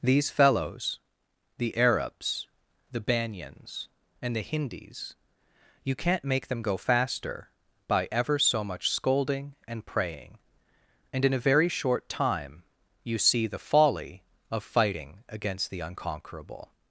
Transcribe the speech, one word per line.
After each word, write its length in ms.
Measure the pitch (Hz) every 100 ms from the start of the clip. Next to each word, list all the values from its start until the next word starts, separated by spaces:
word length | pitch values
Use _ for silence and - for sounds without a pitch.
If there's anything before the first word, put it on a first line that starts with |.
These 280 | 123 139 143
fellows 680 | - 139 104 80 101 - - _ _ _ _ _ -
the 180 | 120 -
Arabs, 720 | 123 92 62 _ - - - _ _ _ _
the 100 | 120
Banyans, 880 | 107 120 113 98 69 - - - - _ _ _
and 160 | 123
the 80 | 113
Hindis 720 | 98 156 139 87 - - - - _ _ _ _ _ _
you 120 | 135
can't 280 | 131 175 185
make 240 | 139 135 -
them 160 | 117
go 120 | 110
faster 760 | 95 - 120 127 - - - - _ _ _ -
by 200 | 101 92
ever 280 | 117 127 147
so 240 | - 117
much 260 | 104 92 -
scolding 640 | - 131 135 135 139 143 - -
and 180 | 117
praying, 540 | - - 90 76 - - _ _ _ _ _ _ _
and 100 | 131
in 100 | 131
a 140 | 131 135
very 220 | 143 170
short 400 | - 135 123 _
time 540 | - 135 87 71 78 _ _ _ _
you 160 | 117 113
see 260 | - 117
the 140 | 113 92
folly 640 | - 151 151 87 73 90 _ _ _
of 140 | 113
fighting 600 | - 120 107 85 71 95 -
against 400 | 110 104 95 -
the 120 | 90
unconquerable. 920 | 80 90 85 78 - 80 78 - - _ _